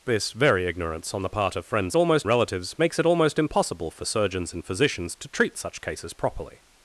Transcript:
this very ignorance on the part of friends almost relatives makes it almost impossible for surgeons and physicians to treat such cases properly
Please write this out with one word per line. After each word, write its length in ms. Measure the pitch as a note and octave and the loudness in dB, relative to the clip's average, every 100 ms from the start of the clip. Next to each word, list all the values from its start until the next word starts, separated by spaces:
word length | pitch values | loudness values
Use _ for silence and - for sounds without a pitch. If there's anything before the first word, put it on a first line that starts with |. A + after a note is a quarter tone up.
this 260 | - A2 - | 0 0 0
very 340 | G#2+ C#3+ G2 | 2 4 4
ignorance 480 | F2+ F2 E2 D#2+ - | 2 -2 -4 -4 -6
on 80 | G2+ | -4
the 80 | F#2+ | -2
part 260 | G#2+ F#2+ | 0 0
of 80 | F2+ | -2
friends 320 | - G#2+ G2 E3 | -2 0 2 2
almost 320 | F3 D#3 G#2+ | 4 2 4
relatives 500 | A#2+ G#2+ F#2 F2+ - | 2 2 -2 -6 0
makes 200 | E3 - | 0 2
it 80 | E3 | 2
almost 320 | E3+ D#3 - | 4 4 2
impossible 520 | D3+ G3+ F#3 E2+ E2 | 0 0 -2 -4 -6
for 140 | - | -6
surgeons 480 | F2 A2+ G2+ F#2 E2+ | -4 0 0 0 -4
and 100 | F2 | -8
physicians 520 | - F#2 C#3 - F2 | -6 0 0 0 -8
to 140 | - - | -10 -10
treat 280 | - A#3+ - | 0 0 0
such 240 | E2 - | -10 -8
cases 320 | - D#2 E2+ | -8 -8 -10
properly 480 | - C3 - - - _ _ | -4 -4 -4 -10 -14 _ _